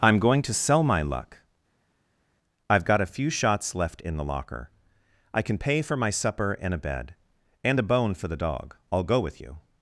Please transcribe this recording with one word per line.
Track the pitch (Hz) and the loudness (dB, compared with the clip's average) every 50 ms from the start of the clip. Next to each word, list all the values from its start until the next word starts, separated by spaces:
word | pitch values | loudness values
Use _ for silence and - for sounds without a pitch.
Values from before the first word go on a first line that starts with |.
| - | 6
"I'm | 110 107 | 6 6
going | 104 101 117 131 143 139 | 6 6 4 4 4 2
to | - 104 | 0 -4
sell | - - - 143 160 | -2 2 2 4 4
my | 160 139 104 80 76 | 4 4 2 2 0
luck. | 73 67 64 - _ - - _ _ _ _ _ _ _ _ _ _ _ _ _ _ _ _ _ _ _ _ _ _ _ _ _ - | 0 -4 -4 -6 _ -20 -20 _ _ _ _ _ _ _ _ _ _ _ _ _ _ _ _ _ _ _ _ _ _ _ _ _ 2
I've | 104 98 85 | 2 2 4
got | - 107 104 | 2 2 2
a | 98 | 2
few | - - - 135 156 | -2 -4 -4 -4 -4
shots | - - - 110 104 101 - - - | -2 0 2 2 2 0 -2 -6 -2
left | 92 87 80 - - | -2 -2 -4 -4 -8
in | - 85 80 76 | -8 -6 -4 -4
the | 76 | -4
locker. | 71 69 69 65 - - 58 62 - _ _ _ _ _ _ _ _ _ _ _ _ - | -4 -6 -6 -8 -8 -12 -12 -12 -16 _ _ _ _ _ _ _ _ _ _ _ _ -4
I | 113 | -4
can | 107 - 110 | -2 0 -2
pay | - - 143 143 156 | -2 0 0 0 0
for | 147 - 151 | 0 -2 -2
my | 131 120 107 | 0 0 -2
supper | 101 - - 113 104 - 107 98 98 - | 0 0 -2 -2 -2 0 -2 -2 -2 -2
and | - 92 90 | -2 -4 -4
a | 80 | -2
bed, | - 76 67 64 60 - - _ _ _ _ _ _ _ _ _ - | -4 -4 -6 -6 -8 -10 -16 _ _ _ _ _ _ _ _ _ -2
and | 123 135 131 | 0 2 2
a | |
bone | 110 95 123 127 117 104 92 | 2 2 2 2 2 0 -2
for | - - | -4 -6
the | 82 80 | -8 -4
dog. | 78 85 80 71 - - - - _ _ _ | -4 -2 -4 -4 -4 -8 -14 -20 _ _ _
I'll | 95 92 90 | -2 -2 0
go | 95 117 127 | 2 0 0
with | 98 80 - - | 0 -2 -6 -10
you." | - 58 73 78 _ _ _ _ | -16 -16 -16 -18 _ _ _ _